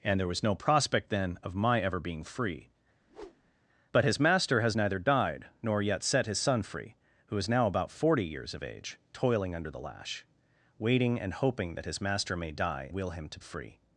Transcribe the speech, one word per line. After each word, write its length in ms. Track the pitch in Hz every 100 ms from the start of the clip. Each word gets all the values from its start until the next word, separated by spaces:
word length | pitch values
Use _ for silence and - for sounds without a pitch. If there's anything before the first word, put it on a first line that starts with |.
and 160 | 107 98
there 80 | 90
was 160 | 90
no 120 | 110
prospect 540 | 95 - 151 - 117 -
then 300 | 101 92 87
of 120 | 98
my 260 | 90 113 117
ever 180 | 95 87
being 240 | 85 80
free. 460 | 80 - 113 80 - _ _ _ _ - - _ _ _ _ _ _
But 120 | 127
his 160 | 117 107
master 400 | 151 185 - 123
has 160 | 117
neither 240 | 107 104 95
died 460 | 92 139 95 69 - _
nor 180 | 117 104
yet 220 | 101 92
set 240 | - 135 110
his 120 | 101
son 240 | - 123
free, 320 | 98 78 53 _ _ _ _
who 100 | 104
is 120 | 95
now 180 | 123 110
about 240 | 92 82
forty 340 | - 156 151
years 300 | 87 71 60
of 80 | 71
age, 360 | 67 52 - - _
toiling 420 | - 127 113 92
under 160 | 85 78
the 80 | 65
lash, 460 | 69 50 - - - _ _ _ _ _
waiting 400 | 110 127 123 120
and 160 | 95
hoping 400 | - 135 117 87
that 100 | 82
his 160 | 85 80
master 360 | 98 98 - 90
may 140 | 82
die 380 | 73 90 69 67
will 180 | 95 92
him 180 | 82 76
to 100 | -
free. 400 | - 80 57 - _